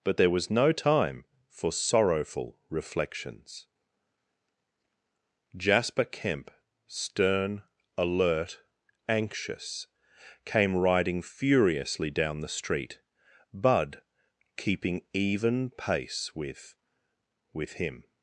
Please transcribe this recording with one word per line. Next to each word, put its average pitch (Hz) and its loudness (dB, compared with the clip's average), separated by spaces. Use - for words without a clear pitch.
But 95 0
there 90 6
was 90 0
no 123 4
time 110 0
for - -4
sorrowful 78 0
reflections. - -6
Jasper 104 2
Kemp, - -6
stern, 98 -2
alert, 87 0
anxious, - -6
came 98 2
riding 90 2
furiously 87 0
down 76 -2
the 76 -8
street, - -6
Bud 98 0
keeping 90 -2
even 113 0
pace - -4
with 71 -10
with 78 -6
him. 71 -6